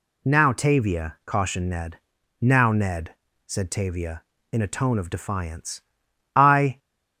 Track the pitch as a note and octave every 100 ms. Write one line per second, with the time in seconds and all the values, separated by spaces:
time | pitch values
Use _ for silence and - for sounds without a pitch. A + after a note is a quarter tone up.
0 | _ _ C3+ D3 D3 A#2+ D3 C#3+ G#2+ E2+
1 | D#2+ - - G#2 F#2 F#2 F2+ E2+ E2+ -
2 | _ _ _ _ A#2+ C3 A#2+ G#2+ G2 E2+
3 | E2 _ _ _ _ - F#2 - F#2+ F2
4 | E2+ E2 _ _ _ A#2 G2+ - C3 A2+
5 | E2+ F#2+ - G2 E2 E2 - - _ _
6 | _ _ _ C3+ C#3+ C#3+ C#3+ - _ _
7 | _ _